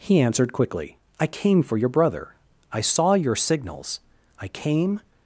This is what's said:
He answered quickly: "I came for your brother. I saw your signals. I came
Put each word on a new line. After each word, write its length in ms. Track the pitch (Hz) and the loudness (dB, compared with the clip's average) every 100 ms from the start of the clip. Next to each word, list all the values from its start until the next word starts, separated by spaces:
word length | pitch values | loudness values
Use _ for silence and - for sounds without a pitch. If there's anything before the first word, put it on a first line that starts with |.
He 160 | - 185 | 4 4
answered 320 | 120 110 123 | 4 2 0
quickly: 460 | - 123 87 73 _ _ - | 0 -2 -2 -10 _ _ -4
"I 80 | 156 | -4
came 340 | - 202 185 | 0 2 4
for 160 | 143 110 | 2 0
your 160 | 123 | 0
brother. 400 | 147 160 78 - _ _ _ _ | 2 2 0 -12 _ _ _ _
I 100 | 113 | -4
saw 320 | - - 170 | -2 0 2
your 220 | 196 139 | 2 0
signals. 640 | 110 - 160 101 73 - - _ _ _ - | -2 -2 -2 -4 -12 -12 -14 _ _ _ -14
I 80 | 98 | -14
came 540 | - 151 151 185 202 _ _ | -8 -2 0 0 -4 _ _